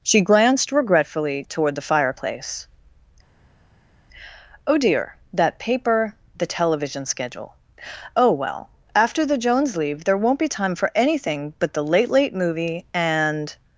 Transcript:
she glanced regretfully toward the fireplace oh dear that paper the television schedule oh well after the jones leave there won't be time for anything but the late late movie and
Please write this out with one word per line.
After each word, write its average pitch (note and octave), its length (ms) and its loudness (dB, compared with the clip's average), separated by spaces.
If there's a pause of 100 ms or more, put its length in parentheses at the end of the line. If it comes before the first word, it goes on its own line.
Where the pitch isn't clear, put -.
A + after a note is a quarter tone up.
she - 180 4
glanced A3 500 4
regretfully D#3 720 0
toward D3 320 -2
the C#3 60 -6
fireplace C3+ 840 -2 (2000)
oh D#4 120 2
dear E3+ 380 0 (180)
that E3+ 240 2
paper A3+ 560 -2 (240)
the E3+ 80 -2
television D3 580 -2
schedule - 500 -10 (600)
oh A#3+ 140 6
well - 400 -4 (240)
after A#3 320 2
the C#4+ 100 0
jones A#3+ 400 0
leave D3 280 -4
there G3 120 2
won't A#3 220 0
be D#4 100 0
time F#3+ 260 -4
for - 200 -2
anything E3 640 -2
but E3+ 160 -2
the D3+ 100 -2
late F3+ 240 2
late C#4 240 2
movie E3+ 640 -4
and D#3 600 0 (220)